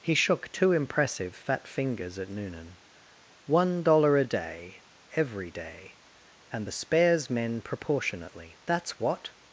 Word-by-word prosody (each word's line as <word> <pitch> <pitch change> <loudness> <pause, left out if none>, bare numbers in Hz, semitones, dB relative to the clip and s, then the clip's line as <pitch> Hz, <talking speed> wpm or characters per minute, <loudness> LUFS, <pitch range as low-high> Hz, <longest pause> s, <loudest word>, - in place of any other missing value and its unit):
He 165 -1 +1
shook - - +3
two 185 0 +3
impressive 140 - 0
fat - - -3
fingers 115 -9 -4
at 95 0 -7
Noonan." 90 -4 -10 0.7
One 175 +3 +3
dollar 155 -3 +6
a 140 - +4
day, 85 -4 -6 0.3
every 105 - -2
day, - - -13 0.5
and 110 -3 -6
the 100 - -9
spares 165 -3 +3
men 115 -2 -2
proportionately, 85 -4 -4
that's 170 0 -2
what! - - -2
125 Hz, 130 wpm, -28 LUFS, -, 0.7 s, dollar